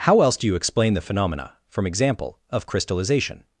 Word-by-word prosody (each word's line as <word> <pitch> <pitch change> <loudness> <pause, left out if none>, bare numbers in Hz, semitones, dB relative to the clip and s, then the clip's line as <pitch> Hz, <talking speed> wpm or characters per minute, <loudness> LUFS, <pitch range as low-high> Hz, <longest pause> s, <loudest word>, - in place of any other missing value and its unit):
"How 210 +6 +8
else 125 - +5
do 115 - -2
you 100 - +2
explain 110 +4 +2
the 90 - -2
phenomena, 90 -6 -3
from 100 - -3
example, 105 +5 -1
of - - -3
crystallization?" 95 +9 -1
100 Hz, 185 wpm, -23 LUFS, 90-125 Hz, -, How